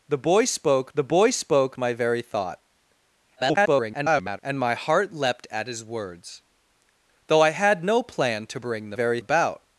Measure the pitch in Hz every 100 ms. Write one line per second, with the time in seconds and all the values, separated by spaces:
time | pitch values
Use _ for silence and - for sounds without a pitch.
0 | _ 143 139 196 247 - 151 135 131 147
1 | 127 165 226 247 - 143 131 - 123 117
2 | 120 120 - 110 90 80 _ _ _ _
3 | _ _ _ _ - 151 202 139 113 127
4 | 147 156 92 98 139 139 123 113 - 165
5 | 202 160 131 123 - 110 110 113 110 113
6 | 98 87 - - _ _ _ _ _ _
7 | _ _ - 156 156 156 202 202 180 233
8 | 247 - 131 107 110 131 120 110 107 101
9 | 120 120 101 156 139 - _